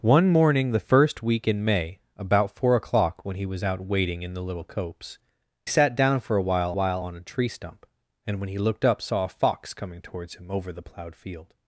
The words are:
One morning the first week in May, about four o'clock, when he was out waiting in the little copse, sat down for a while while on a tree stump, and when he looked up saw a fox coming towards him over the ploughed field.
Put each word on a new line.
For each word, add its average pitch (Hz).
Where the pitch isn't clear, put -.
One 151
morning 151
the 110
first 139
week 117
in 104
May, 90
about 101
four 123
o'clock, 104
when 95
he 98
was 95
out 95
waiting 92
in 90
the 90
little 90
copse, -
sat 143
down 135
for 110
a 98
while 92
while 95
on 90
a 85
tree 123
stump, -
and 101
when 98
he 98
looked 107
up 117
saw 98
a -
fox -
coming 87
towards 87
him 87
over 92
the 85
ploughed 85
field. 85